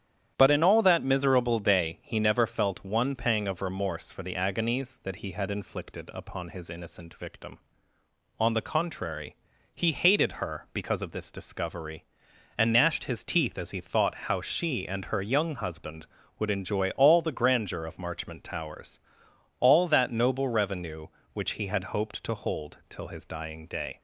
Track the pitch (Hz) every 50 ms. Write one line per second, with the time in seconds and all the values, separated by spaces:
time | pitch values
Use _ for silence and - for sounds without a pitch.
0 | _ _ _ _ _ _ _ - 135 135 147 147 160 180 214 226 196 185 175 160
1 | 123 135 135 135 135 139 135 127 120 123 117 110 101 107 98 92 85 80 82 -
2 | _ - 110 110 107 107 107 120 117 - - - 107 101 92 - - 95 101 113
3 | 123 139 139 - - 123 113 107 104 98 95 - 98 92 95 98 101 95 85 82
4 | - - - - - 92 - 87 92 98 95 110 113 117 120 131 135 - - -
5 | _ 98 92 - - 98 85 - 101 95 101 101 98 - - 95 87 - - -
6 | 85 - 85 95 - - - 95 87 85 - 92 85 - 85 85 87 82 - -
7 | 85 82 - - 90 85 - - - 80 - - _ _ _ _ _ _ _ _
8 | _ _ _ _ _ _ _ _ 110 117 113 110 - - - 156 170 170 - -
9 | 92 82 78 76 76 - - _ _ _ _ _ _ _ _ - - 170 - -
10 | - 180 208 196 135 107 - - - 82 78 78 - _ _ 104 - - 113 90
11 | 101 82 - 95 - - - 90 - - - - 87 82 - 87 80 80 78 78
12 | _ _ _ _ _ _ - - - _ _ - 113 117 113 120 139 165 - -
13 | - - 123 - - - - 175 147 - - 95 90 - - 92 - - - 113
14 | 101 95 - - - - 104 92 90 - - - - 165 143 101 85 - 98 98
15 | 92 - - 101 101 104 127 147 165 170 147 113 110 92 85 - - 78 80 78
16 | - _ _ - _ _ _ _ 107 104 101 98 95 - 107 98 95 95 - -
17 | 135 147 165 175 151 160 127 104 117 127 127 120 107 - 95 82 80 80 - -
18 | 87 87 85 - - - 85 80 - - 95 85 80 78 78 - - - - -
19 | _ _ _ _ - _ _ _ _ _ _ _ - 127 143 170 180 160 151 135
20 | 127 - 117 113 120 131 127 131 135 131 117 110 101 92 98 90 87 82 78 80
21 | 78 - _ _ _ _ _ 104 95 - - - 104 95 104 98 95 - - 104
22 | 107 - - - - - 113 - - 110 95 80 76 76 - - - _ - -
23 | 87 80 82 82 - _ 82 80 80 80 78 80 80 80 - 82 73 69 - _